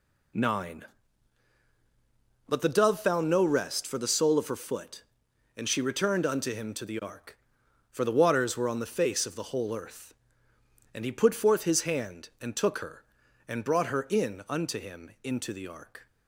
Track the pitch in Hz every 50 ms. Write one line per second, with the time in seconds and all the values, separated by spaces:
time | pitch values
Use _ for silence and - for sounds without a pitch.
0 | _ _ _ _ _ _ _ - 123 117 107 101 90 85 80 78 - - _ _
1 | _ _ _ _ _ _ _ _ _ _ _ _ _ _ _ _ _ _ _ _
2 | _ _ _ _ _ _ _ _ _ - 151 139 - 160 - 208 214 214 208 -
3 | - 190 175 170 160 156 165 185 190 160 143 131 92 85 - - - - - 127
4 | 120 117 - - 160 156 156 147 - - 127 - - - 131 95 82 - - -
5 | _ _ _ _ _ _ _ _ _ _ _ - 117 - - 143 127 131 131 -
6 | 185 202 196 185 170 143 135 139 123 127 113 113 113 107 104 - 120 104 110 110
7 | 104 95 - - _ - - _ _ _ _ _ _ _ _ _ _ _ _ -
8 | 127 117 113 135 170 170 151 131 123 117 - 120 123 120 117 117 117 - - -
9 | 175 135 104 - - - 95 110 104 - - 127 117 104 113 107 87 - - -
10 | - - _ _ _ _ _ _ _ _ _ _ _ _ _ _ _ _ - 110
11 | 113 131 123 - 214 226 - - - 214 220 - - 175 165 - - 165 165 139
12 | 113 95 87 85 82 - _ _ - 120 113 - - 202 - - - - - -
13 | _ _ _ _ _ _ _ _ _ - 117 117 107 135 156 170 165 123 139 135
14 | 131 - 196 214 175 113 95 92 98 - 135 160 170 147 - 104 - 98 87 85
15 | 85 85 107 _ - 135 127 123 - - 104 98 92 90 82 78 - _ _ -
16 | - _ _ _ _